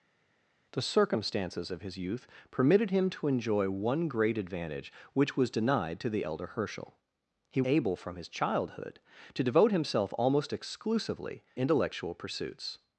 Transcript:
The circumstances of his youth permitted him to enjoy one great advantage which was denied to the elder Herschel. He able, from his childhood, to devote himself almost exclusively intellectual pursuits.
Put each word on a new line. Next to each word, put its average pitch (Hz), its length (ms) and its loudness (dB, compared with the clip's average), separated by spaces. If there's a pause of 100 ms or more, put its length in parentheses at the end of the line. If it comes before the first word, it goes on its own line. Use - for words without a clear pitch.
(720)
The 135 100 -2
circumstances 104 880 0
of 85 100 -6
his 92 160 -10
youth 92 300 -6 (240)
permitted 185 400 4
him 185 200 2
to - 160 -6
enjoy 107 440 0
one 120 360 -2
great 113 300 0
advantage 85 560 -6 (200)
which 139 240 2
was 127 120 2
denied 110 520 0
to 120 100 -2
the 104 140 0
elder 80 240 -6
Herschel. - 480 -8 (540)
He 135 160 0
able, 127 300 2
from 87 200 -10
his 85 120 -10
childhood, - 720 -4 (340)
to 135 100 -2
devote 160 280 6
himself 135 460 0
almost 135 360 2
exclusively - 880 -4 (160)
intellectual 104 560 2
pursuits. - 640 -8 (200)